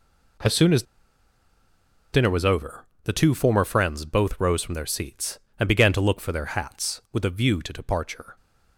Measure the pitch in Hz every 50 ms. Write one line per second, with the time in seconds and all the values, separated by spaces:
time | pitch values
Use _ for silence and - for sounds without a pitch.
0 | _ _ _ _ _ _ _ _ - 110 - - 160 175 170 123 - _ _ _
1 | _ _ _ _ _ _ _ _ _ _ _ _ _ _ _ _ _ _ _ _
2 | _ _ - 135 123 104 90 87 87 95 95 82 69 - - - - _ _ _
3 | _ - 104 - - 156 131 - - 127 113 101 90 - - 113 98 85 73 73
4 | 80 78 - 104 104 95 - - 95 90 87 82 - - 85 80 73 - - -
5 | - 69 - _ - - - - _ _ _ - - 95 110 98 117 101 90 98
6 | 98 104 98 - - - 85 78 73 - - 101 85 - _ - - - - -
7 | _ _ - 113 95 98 87 101 123 131 104 80 - - - - - - 101 85
8 | 80 - - - - - - _ _ _ _ _ _ _ _